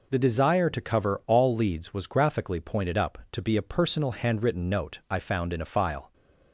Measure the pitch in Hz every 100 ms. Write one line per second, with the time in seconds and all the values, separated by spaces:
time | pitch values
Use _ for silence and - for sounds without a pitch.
0 | _ 131 123 113 139 180 170 - - 117
1 | 101 98 - 117 127 113 107 80 80 98
2 | - 131 151 - - 85 - 107 90 90
3 | 85 - - - 95 107 - - 175 160
4 | 139 107 120 110 117 90 87 98 76 -
5 | _ 95 - 95 87 85 80 104 90 71
6 | - _ _ _ _